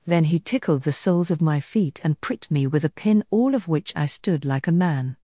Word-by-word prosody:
Then 170 -1 +3
he 165 +2 +1
tickled 165 - -1
the 150 - -1
soles 175 +4 +2
of 175 -3 -1
my 155 -3 +2
feet 160 +1 -3
and 155 -2 -1
pricked - - -6
me 145 -4 +1
with 150 +3 0
a 155 - +1
pin 210 +5 +1
all 245 +7 +2
of 235 -9 -2
which 155 -3 -1
I 150 - -1
stood 150 0 0
like 135 +2 -2
a - - +2
man. 145 -7 0
160 Hz, 245 wpm, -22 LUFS, 145-180 Hz, -, Then